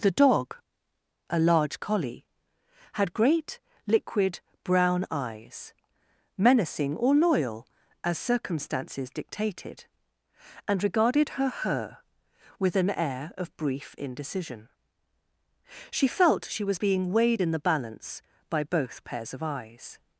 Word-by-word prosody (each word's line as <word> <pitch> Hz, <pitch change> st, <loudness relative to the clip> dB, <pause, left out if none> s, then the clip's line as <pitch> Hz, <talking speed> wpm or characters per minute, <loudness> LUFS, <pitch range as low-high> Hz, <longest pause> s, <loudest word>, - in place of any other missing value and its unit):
The 200 Hz, +6 st, +6 dB
dog, 215 Hz, -, +3 dB, 0.7 s
a 170 Hz, -, 0 dB
large 160 Hz, -2 st, +3 dB
collie, 190 Hz, -, -3 dB, 0.7 s
had 200 Hz, -4 st, 0 dB
great, 310 Hz, -, +2 dB, 0.3 s
liquid, 205 Hz, -3 st, +1 dB, 0.2 s
brown 180 Hz, 0 st, +3 dB
eyes, 115 Hz, -7 st, -7 dB, 0.6 s
menacing 185 Hz, -, +3 dB
or 260 Hz, +4 st, +4 dB
loyal, 140 Hz, -, +2 dB, 0.4 s
as 175 Hz, -1 st, 0 dB
circumstances 145 Hz, -, -3 dB
dictated, 210 Hz, +6 st, -6 dB, 0.8 s
and 200 Hz, -2 st, +1 dB
regarded 240 Hz, +9 st, +2 dB
her 270 Hz, 0 st, +2 dB
her -, -, -4 dB, 0.6 s
with 185 Hz, -3 st, 0 dB
an 190 Hz, 0 st, +3 dB
air 150 Hz, -5 st, -3 dB
of 180 Hz, -2 st, -7 dB
brief 140 Hz, -2 st, -4 dB
indecision. 135 Hz, -, -7 dB, 1.2 s
She 275 Hz, -, +3 dB
felt 350 Hz, +5 st, +4 dB
she 210 Hz, -, -4 dB
was 200 Hz, -3 st, -1 dB
being 185 Hz, -2 st, +1 dB
weighed 230 Hz, -1 st, +3 dB
in 170 Hz, -3 st, +1 dB
the 160 Hz, -2 st, -3 dB
balance 120 Hz, -8 st, -2 dB, 0.3 s
by 155 Hz, -2 st, 0 dB
both 145 Hz, -5 st, -3 dB
pairs 115 Hz, -2 st, -7 dB
of 130 Hz, -, -10 dB
eyes. 125 Hz, -7 st, -7 dB
180 Hz, 120 wpm, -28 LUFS, 140-215 Hz, 1.2 s, The